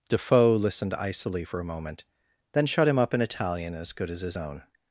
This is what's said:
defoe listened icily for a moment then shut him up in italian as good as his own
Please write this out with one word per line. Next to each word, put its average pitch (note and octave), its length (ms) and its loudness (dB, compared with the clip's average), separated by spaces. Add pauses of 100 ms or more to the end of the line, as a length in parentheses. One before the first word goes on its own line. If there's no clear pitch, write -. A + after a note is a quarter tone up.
defoe A#2 460 6
listened G2+ 380 0
icily F#2 500 -2
for F2 180 -6
a F2 60 -6
moment D#2+ 400 -8 (480)
then D3 140 2
shut D#3 200 2
him C#3 120 2
up A#2+ 140 2
in B2 80 2
italian F2 540 -2
as E2 180 -6
good F2+ 160 -6
as F2 120 -6
his F2+ 160 -4
own D2+ 280 -6 (280)